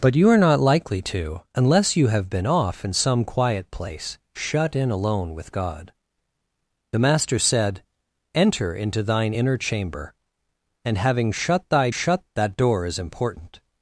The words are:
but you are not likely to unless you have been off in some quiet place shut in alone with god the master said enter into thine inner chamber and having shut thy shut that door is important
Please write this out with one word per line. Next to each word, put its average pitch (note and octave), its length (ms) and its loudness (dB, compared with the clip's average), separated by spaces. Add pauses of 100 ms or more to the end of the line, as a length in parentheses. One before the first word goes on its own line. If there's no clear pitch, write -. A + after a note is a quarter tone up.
but B2+ 140 4
you F#3 140 6
are A#3 80 6
not D#3+ 220 6
likely C3+ 440 2 (100)
to D#2+ 280 -6 (120)
unless D3+ 420 4
you D3 120 4
have G#2+ 200 0
been F#2 200 -2
off C3+ 360 -2
in G2+ 80 -4
some B2 320 0
quiet A2+ 460 -2
place - 480 -10 (180)
shut D3+ 400 -4
in C3+ 140 0
alone F#2+ 460 -2
with D#2+ 160 -12
god F2 420 -6 (960)
the - 80 -2
master C3 400 2
said G#2 460 0 (500)
enter A2 400 0
into G#2+ 300 -4
thine A2 320 0
inner B2+ 240 0
chamber F2 560 -6 (720)
and A2+ 100 0
having A#2 360 0
shut - 360 -2
thy C3+ 220 2
shut - 460 -2
that G#2+ 200 -2
door A2+ 300 2
is F2 120 -6
important F2+ 600 -8 (220)